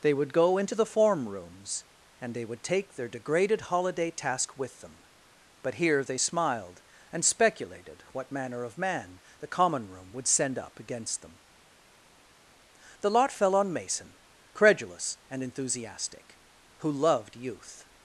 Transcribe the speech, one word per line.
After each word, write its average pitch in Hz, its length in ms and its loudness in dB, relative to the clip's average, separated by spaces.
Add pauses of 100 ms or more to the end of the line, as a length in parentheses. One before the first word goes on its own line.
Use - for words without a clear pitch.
They 147 120 4
would 139 200 -2
go 175 240 6
into 202 180 -2
the 214 100 2
form 202 440 4
rooms, 95 560 -10 (340)
and 120 140 -8
they 117 120 -6
would 110 180 -12
take 190 320 -2
their 123 120 -6
degraded 175 540 0
holiday 180 500 0
task - 460 -4
with 135 240 -6
them, 80 240 -20 (560)
but 127 140 -4
here 147 280 4
they 131 140 -4
smiled 123 680 -2 (300)
and 170 140 -4
speculated 90 800 0 (100)
what 131 180 -8
manner 127 320 -6
of 117 140 -10
man 139 420 -4 (200)
the 151 80 -12
Common 151 400 2
room 92 240 -18
would 123 160 -6
send 135 300 2
up 82 220 -12
against 113 420 -8
them. 80 180 -20 (1600)
The 202 80 2
lot 247 220 4
fell 190 240 2
on 196 160 4
Mason, - 460 -6 (340)
credulous 127 680 2 (120)
and 131 120 -8
enthusiastic, 123 960 -8 (380)
who 156 140 -2
loved 139 440 2
youth. 120 500 -14 (200)